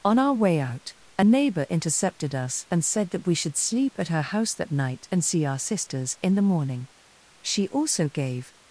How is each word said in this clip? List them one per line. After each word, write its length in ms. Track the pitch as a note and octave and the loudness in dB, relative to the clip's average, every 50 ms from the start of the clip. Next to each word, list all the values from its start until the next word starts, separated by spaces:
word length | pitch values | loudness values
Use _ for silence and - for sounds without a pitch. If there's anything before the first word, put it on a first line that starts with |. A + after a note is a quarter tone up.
| - | 4
On 140 | G3+ A3 | 4 4
our 160 | B3+ C4+ C#4 C#4 | 4 4 2 2
way 260 | A3+ G#3+ F#3+ E3+ D3+ | 4 4 4 4 2
out, 360 | C3+ B2 A#2+ D3 - - - - - - - - | 0 -2 -6 -8 -10 -16 -18 -18 -20 -8 0 4
a 40 | |
neighbor 460 | G3 G#3 A#3+ C4+ C#4+ C#4 F#3 E3 C#3 - | 6 6 6 6 4 2 2 -2 -2 0
intercepted 640 | F3 E3 - E3 - - - F#3+ - - D#3+ C#3+ C#3+ | 0 0 0 0 -2 0 0 -2 -2 -2 -6 -4 -4
us 320 | C3 B2+ B2+ - - - _ | -4 -4 -4 -6 -8 -4 _
and 140 | F3+ E3+ D#3 | -2 0 0
said 260 | - - A3 G#3 F3 | 0 0 -2 -2 -2
that 160 | - F3+ - | -4 -4 0
we 80 | F3+ E3+ | 0 0
should 220 | - - E3 C#3+ | 0 -2 -4 -4
sleep 420 | - - - A3+ A#3+ C4+ C4+ - - | -4 -4 -2 0 0 0 0 -2 -4
at 80 | F#3 | -4
her 140 | D#3+ E3 D#3 | -2 0 -2
house 320 | C#3+ - - G#3+ A3+ - - | -2 -2 -2 -2 -2 -2 -2
that 180 | - - - | -4 -4 -2
night 380 | D3+ C#3+ C3+ C3 C3 - - - | 0 -2 0 -2 -4 -8 -6 -2
and 120 | F#3+ F3+ D#3 | -2 0 0
see 200 | - - E3+ D3+ | 0 0 0 0
our 140 | C#3 C3+ | 0 -2
sisters 640 | C3+ - - A3 E3+ - - - C3 C3 B2+ - - | -4 -4 -4 -4 -4 -4 -6 -6 -6 -6 -6 -6 -4
in 140 | - F3+ F#3+ | 0 0 2
the 120 | G3+ G3+ | 2 4
morning. 400 | G3 F#3 D#3+ C#3+ C3+ B2+ B2 B2+ - _ - - - _ _ _ _ _ - | 2 2 2 0 -2 -4 -8 -10 -12 _ -20 -20 -20 _ _ _ _ _ -12
She 260 | - - - G#3+ G3 - | -8 -4 -2 -2 -2 0
also 380 | - C#4 D#4 D#4 - - E3 | 0 -2 0 0 0 0 0
gave 460 | C#3+ - D3+ C#3 C3 B2+ B2 B2+ - _ - - _ | 0 0 -2 -4 -4 -4 -6 -8 -12 _ -20 -20 _